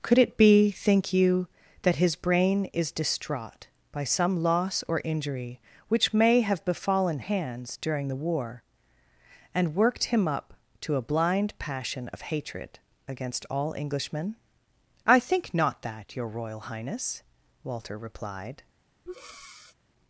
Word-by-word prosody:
Could 240 - +4
it 250 -2 +5
be, 210 -1 +9
think 195 -1 +2
you, 185 -1 +4 0.4
that 180 -2 +3
his 175 -3 +3
brain 185 +3 +2
is 165 -2 -1
distraught 145 -6 -4 0.2
by 145 - -5
some 175 +6 +1
loss 175 +3 +1
or 165 -1 -1
injury 140 -6 -5 0.3
which 230 0 +3
may 230 +3 +6
have 200 -6 -1
befallen 180 -2 0
hands 125 -11 -5
during 150 -3 -3
the 135 - -3
war 130 -6 -4 0.9
and 175 -4 0
worked 225 +5 +3
him 220 -7 +2
up 145 -3 -4 0.3
to 150 - -2
a 135 - 0
blind 170 - 0
passion 130 -3 -5
of - - -13
hatred 155 -2 -7 0.3
against 130 -2 -6
all 140 +4 -3
Englishmen?" 150 +7 -4 0.7
"I 255 - +9
think 350 - -2
not 160 -2 +1
that, 110 0 -10
your 120 -2 -4
Royal 110 -1 -8
Highness," 120 - -6 0.4
Walter 115 -4 -8
replied. 110 +1 -11
160 Hz, 135 wpm, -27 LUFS, 130-190 Hz, 0.9 s, be